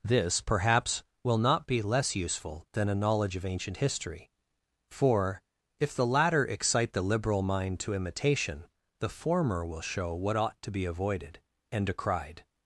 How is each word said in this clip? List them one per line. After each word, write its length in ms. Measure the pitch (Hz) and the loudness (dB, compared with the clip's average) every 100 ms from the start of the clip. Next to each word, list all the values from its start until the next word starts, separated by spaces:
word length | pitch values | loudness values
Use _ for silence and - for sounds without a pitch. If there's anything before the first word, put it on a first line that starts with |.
This, 380 | 104 120 87 - | 4 2 2 -2
perhaps, 640 | - 104 110 117 - - - _ | 0 2 4 4 2 -6 -8 _
will 140 | 123 113 | 0 2
not 300 | 120 165 151 | 4 2 0
be 140 | 123 | -2
less 340 | 101 127 135 | 2 0 0
useful 500 | 101 87 - 87 78 - | -2 -4 -4 -6 -10 -6
than 160 | - 101 | -2 0
a 60 | |
knowledge 400 | 101 104 110 104 | 2 2 2 0
of 100 | 92 | -2
ancient 320 | 95 92 - 90 | -4 -4 -6 -2
history; 520 | 139 - - 80 - _ _ _ _ _ _ | -2 -2 -8 -10 -16 _ _ _ _ _ _
for, 520 | - 139 110 95 95 _ _ _ _ | 2 4 4 2 -4 _ _ _ _
if 160 | 147 | -4
the 100 | - | 0
latter 400 | 120 131 165 160 | 2 4 4 4
excite 480 | 123 104 - 120 117 | 2 0 2 2 2
the 80 | 101 | 0
liberal 400 | 92 113 107 101 | 2 2 2 2
mind 380 | 95 95 92 90 | 2 0 -2 -4
to 120 | - | -4
imitation, 720 | 98 90 - 143 143 - 76 80 _ _ _ | -2 -4 0 0 0 -2 -6 -14 _ _ _
the 100 | 110 | -8
former 560 | - 151 175 147 87 | -4 -2 2 2 0
will 160 | 85 80 | -4 -6
show 320 | - - 87 | -6 -4 -4
what 220 | 85 98 | -2 0
ought 260 | 107 110 - | 0 0 -4
to 100 | - | -6
be 140 | 98 | -2
avoided 540 | 90 82 98 95 76 - _ _ _ | -2 -2 -2 -2 -6 -18 _ _ _
and 140 | 110 | -2
decried. 580 | 98 92 - 87 78 82 _ _ | -2 0 0 -2 -4 -14 _ _